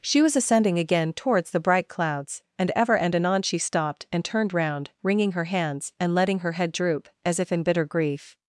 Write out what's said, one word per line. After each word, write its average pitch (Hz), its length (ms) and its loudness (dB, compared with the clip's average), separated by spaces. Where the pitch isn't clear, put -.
She 285 200 4
was 311 120 2
ascending 220 440 2
again 165 340 2
towards 214 380 0
the 175 80 0
bright 180 280 2
clouds, 147 540 -6
and 185 180 0
ever 233 220 2
and 175 180 0
anon 185 280 2
she 175 160 -2
stopped 156 520 -4
and 170 140 -2
turned 220 260 -2
round, 156 380 -2
wringing 202 300 2
her 170 120 -2
hands 165 540 -4
and 175 160 0
letting 185 240 2
her 170 140 -2
head 170 180 -2
droop, 170 360 -2
as 175 160 0
if 180 120 -2
in 175 100 0
bitter 175 240 0
grief. 147 500 -4